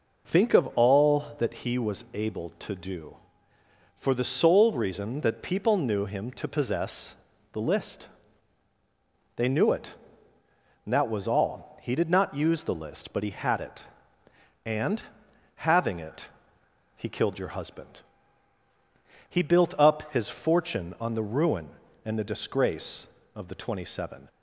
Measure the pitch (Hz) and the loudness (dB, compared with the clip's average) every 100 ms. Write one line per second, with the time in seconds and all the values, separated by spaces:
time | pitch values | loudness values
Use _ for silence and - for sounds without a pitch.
0 | _ _ - 170 233 - 139 - 120 143 | _ _ 2 4 6 4 4 4 6 6
1 | 147 147 131 - 117 - 127 123 110 98 | 6 2 -2 -4 -4 -2 -4 -2 -2 -4
2 | - 104 110 92 85 - - 92 92 90 | -6 -4 -4 -4 -10 -10 -8 -8 -6 -8
3 | 76 - _ _ _ _ _ _ _ _ | -10 -18 _ _ _ _ _ _ _ _
4 | 135 123 117 - 165 190 226 151 101 95 | 0 0 -2 4 6 6 4 2 -2 -2
5 | 104 135 123 110 - 190 226 208 131 101 | -4 0 0 -2 -4 -2 2 2 2 0
6 | 98 98 113 - 139 - 120 90 95 - | 0 -4 -6 -8 -6 -4 -2 -2 -2 -6
7 | - - _ _ _ 110 117 208 - - | -8 -14 _ _ _ -4 0 0 -2 -12
8 | - - _ _ _ _ _ _ _ _ | -16 -20 _ _ _ _ _ _ _ _
9 | _ _ _ - 123 139 214 104 - - | _ _ _ -2 0 4 2 2 -4 -16
10 | - - _ _ _ _ _ _ - 127 | -20 -20 _ _ _ _ _ _ -2 0
11 | 123 107 104 131 90 - - - - 131 | 0 -2 0 0 0 -4 -14 -12 -4 -2
12 | 165 180 196 143 160 165 - 85 78 - | 2 2 2 0 0 0 -2 -4 -6 -10
13 | - 107 104 92 139 110 76 - - - | -6 -4 -4 -2 -2 0 -4 -12 -20 -20
14 | _ _ _ _ _ _ 113 107 131 220 | _ _ _ _ _ _ -6 -2 -2 -4
15 | - - _ _ _ _ 160 175 135 87 | -10 -20 _ _ _ _ 4 4 4 -4
16 | 78 - - - _ _ _ _ _ _ | -8 -12 -16 -20 _ _ _ _ _ _
17 | 117 - 110 95 92 95 85 - - - | -10 0 0 0 -8 -8 -8 -12 -18 -20
18 | _ _ _ _ _ _ _ _ _ _ | _ _ _ _ _ _ _ _ _ _
19 | _ - _ 175 151 175 175 160 151 151 | _ -20 _ -2 4 4 4 6 6 6
20 | - 127 107 - - 170 170 95 87 - | -4 -4 -4 -4 0 0 0 -6 -6 -6
21 | 117 113 104 120 165 95 78 - - _ | -4 -4 -2 0 2 0 -4 -18 -20 _
22 | 110 110 104 104 - 135 120 76 - - | -6 -4 -4 -6 -2 0 0 0 -6 -8
23 | - _ _ 110 92 98 - 98 87 - | -10 _ _ -14 -12 -10 -6 -6 -6 -6
24 | 85 - - _ | -6 -10 -20 _